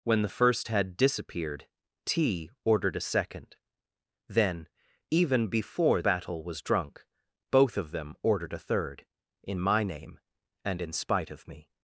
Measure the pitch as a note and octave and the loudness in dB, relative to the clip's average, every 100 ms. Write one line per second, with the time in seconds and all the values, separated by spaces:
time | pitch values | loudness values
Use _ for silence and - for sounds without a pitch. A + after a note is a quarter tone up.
0 | A2+ A2 G#2 - B2 A2+ - A2 F#2+ F2+ | 2 2 2 4 2 2 0 0 0 2
1 | C3+ - - F2 D#2 D2 - _ _ _ | 0 0 -6 -4 -4 -6 -12 _ _ _
2 | - - C#3+ F2+ E2 _ A2 G#2+ F#2+ E2+ | -4 0 0 0 -6 _ 2 2 2 -2
3 | - G#2+ E2+ D#2+ - _ _ _ _ _ | -2 -2 -2 -10 -14 _ _ _ _ _
4 | _ _ - G#2 G2+ E2+ D#2+ _ _ _ | _ _ -2 2 2 0 -10 _ _ _
5 | _ D#3+ D#3+ B2+ A2 A2+ - - D#3+ G2 | _ 0 2 2 2 -2 -4 0 2 4
6 | F#2+ F2+ - E2 D#2+ D#2 - G#2+ D2 - | 2 0 -2 -6 -6 -8 0 0 0 -14
7 | _ _ _ _ _ C3 C#3 - D#2 D#2+ | _ _ _ _ _ 4 4 2 -4 -6
8 | D2+ - A2 G2 E2 E2 - A2 D2+ C#2+ | -6 -2 0 0 -2 -10 -2 -2 -2 -10
9 | _ _ _ _ - F#2 F#2 G#2+ G#2 D2+ | _ _ _ _ -6 -2 0 0 0 -6
10 | D#2+ - _ _ _ _ G2+ F2+ E2+ - | -12 -18 _ _ _ _ -6 -4 -4 -6
11 | - G2 D#2+ D#2 - D#2 - _ | -2 -2 -2 -12 -14 -16 -18 _